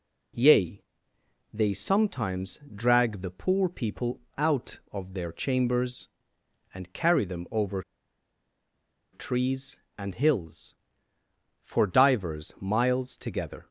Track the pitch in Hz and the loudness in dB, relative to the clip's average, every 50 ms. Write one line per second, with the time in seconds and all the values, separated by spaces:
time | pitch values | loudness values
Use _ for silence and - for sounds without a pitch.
0 | _ _ _ _ _ _ - 120 120 147 147 113 90 82 101 - _ _ _ _ | _ _ _ _ _ _ -4 4 6 6 6 6 4 0 -6 -16 _ _ _ _
1 | _ _ _ _ _ _ _ _ _ _ - 104 107 104 101 - - - 190 214 | _ _ _ _ _ _ _ _ _ _ 0 0 2 2 2 -2 0 2 4 2
2 | 220 202 - 123 117 95 92 92 95 - - - 143 - 107 101 117 120 120 123 | 2 0 0 -2 -2 -2 0 -2 -2 -4 -6 -10 -12 -16 -10 0 2 4 6 6
3 | 123 117 104 95 90 90 - - - 185 190 196 190 175 180 - 123 107 - - | 4 2 -2 -4 -6 -6 -8 -4 -2 0 2 2 0 -2 -2 -4 -6 -6 -4 -2
4 | 127 120 - - _ _ _ - 147 160 151 123 - - - - _ _ - 101 | -4 -4 -4 -6 _ _ _ -2 0 0 0 0 -2 -8 -16 -16 _ _ -8 -8
5 | 92 95 95 95 87 85 - - - 139 131 127 127 120 123 123 127 123 - - | -8 -6 -6 -6 -6 -6 -6 -4 -2 0 2 2 2 2 2 0 0 -2 -6 -10
6 | - _ _ _ _ _ _ _ _ _ _ _ _ _ - 98 90 - _ - | -12 _ _ _ _ _ _ _ _ _ _ _ _ _ -10 -10 -10 -10 _ -2
7 | - 170 175 143 104 87 90 87 90 - - 110 104 95 101 95 90 _ _ _ | 0 2 2 2 0 0 -4 -6 -6 -2 -2 -2 -2 0 -2 -4 -6 _ _ _
8 | _ _ _ _ _ _ _ _ _ _ _ _ _ _ _ _ _ _ _ _ | _ _ _ _ _ _ _ _ _ _ _ _ _ _ _ _ _ _ _ _
9 | _ _ _ - - - 127 127 127 131 131 131 - - - _ _ _ _ - | _ _ _ -16 -6 -2 0 0 0 0 0 -2 -4 -6 -6 _ _ _ _ -6
10 | 101 101 90 104 135 156 135 98 85 82 82 - - - - _ _ _ _ _ | -6 -6 -2 2 4 4 4 2 -2 -10 -14 -14 -16 -16 -18 _ _ _ _ _
11 | _ _ _ _ _ _ _ _ _ _ _ _ _ - - 120 107 95 - 131 | _ _ _ _ _ _ _ _ _ _ _ _ _ -4 0 2 2 4 4 4
12 | 135 139 131 107 92 85 78 76 73 - - - 98 95 104 113 123 127 127 131 | 4 6 4 0 -2 -4 -4 -4 -6 -8 -8 -6 -4 0 0 2 2 2 0 0
13 | 127 127 - - - 113 90 95 85 78 76 71 - _ | -2 -4 -6 -6 -6 -4 -4 -4 -4 -4 -8 -14 -14 _